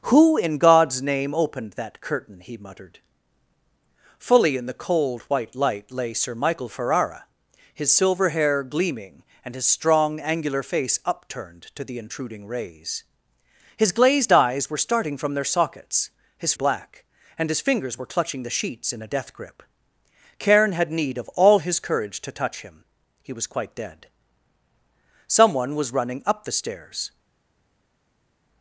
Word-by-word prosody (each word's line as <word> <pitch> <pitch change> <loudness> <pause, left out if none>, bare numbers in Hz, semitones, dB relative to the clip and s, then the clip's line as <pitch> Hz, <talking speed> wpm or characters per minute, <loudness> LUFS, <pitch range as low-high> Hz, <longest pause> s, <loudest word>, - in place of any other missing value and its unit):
"Who, 315 +5 +7
in 155 - -1
God's 160 -5 +6
name, 140 +1 -2
opened 140 - -3
that - - -10
curtain!" 95 -3 -7
he 115 +6 -13
muttered. 95 -3 -19 1.2
Fully 200 - +4
in 125 - -8
the 130 - -7
cold 140 -9 -2
white 135 -4 -3
light 115 -6 -2
lay 125 -2 -5
Sir 115 +2 -1
Michael 145 -1 -2
Ferrara, 100 - -2 0.5
his 150 -2 +3
silver 190 0 +4
hair 150 -3 +1
gleaming 135 - -5 0.2
and 125 0 -10
his 130 -2 -3
strong, 155 +1 +3
angular 150 -3 -3
face 130 -4 0
upturned 85 0 -7
to 140 - -8
the 125 -2 -10
intruding 115 -2 -10
rays. 90 -9 -7 0.7
His 220 -4 +4
glazed 255 +4 +4
eyes 130 +3 +5
were 150 - -5
starting 225 -8 0
from 145 +1 -4
their 140 -1 -3
sockets; - - 0 0.3
his - - +1
black; - - -3 0.3
and 160 -1 -1
his 155 - -1
fingers 220 - -1
were 130 - -10
clutching 165 -5 -3
the 120 - -9
sheets 120 0 -3
in 115 -2 -11
a 110 - -12
death - - -5
grip. - - -16 0.8
Cairn 210 0 +5
had 170 -2 -1
need 150 -6 -3
of 120 - -8
all 200 +3 +7
his 175 -2 -1
courage 100 -2 -4
to - - -9
touch - - -5
him. 80 - -20 0.4
He - - -15
was - - -4
quite - - -7
dead. - - -12 1.2
Someone 150 - +4
was 140 -5 -3
running 125 0 -3
up 210 0 0
the - - -9
stairs. 475 +2 -5
140 Hz, 155 wpm, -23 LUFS, 125-170 Hz, 1.2 s, Who